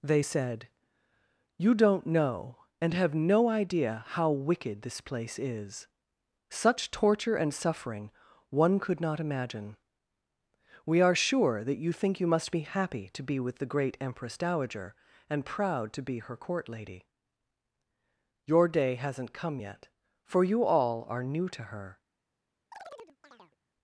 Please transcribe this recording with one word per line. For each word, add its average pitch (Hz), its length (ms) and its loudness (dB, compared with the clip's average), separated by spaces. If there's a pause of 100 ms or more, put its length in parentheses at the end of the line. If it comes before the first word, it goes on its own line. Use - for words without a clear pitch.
They 147 200 4
said: 127 480 -4 (880)
"You 220 180 4
don't 208 320 6
know, 135 520 0 (220)
and 165 120 2
have 175 220 2
no 196 340 4
idea 170 580 0
how 165 240 2
wicked 139 520 -2
this - 180 -8
place 117 400 -6
is; 107 480 -6 (600)
such - 440 2
torture 214 420 2
and 147 180 2
suffering 110 580 -4 (380)
one 170 300 4
could 185 220 -2
not 156 180 -2
imagine. 127 580 -6 (1080)
We 165 140 4
are 180 160 6
sure 131 480 2
that 139 140 -2
you 160 120 -2
think 196 300 -2
you 175 80 2
must 160 240 2
be 165 80 -2
happy 147 480 -6
to - 140 -12
be 135 180 -2
with 123 180 -6
the 127 80 -4
great 139 320 -2
Empress 127 380 -10
Dowager, 127 580 -4 (340)
and 147 160 -2
proud 147 500 -2
to 139 80 -6
be 123 160 -4
her 117 180 -12
Court - 320 -6
Lady. 98 360 -12 (1400)
Your 170 220 6
day 139 260 2
hasn't 127 380 -6
come 151 260 -6
yet, 101 320 -12 (340)
for 185 220 2
you 214 180 2
all 120 460 4
are 123 160 -4
new 156 240 -2
to 123 160 -10
her. 98 340 -14 (1900)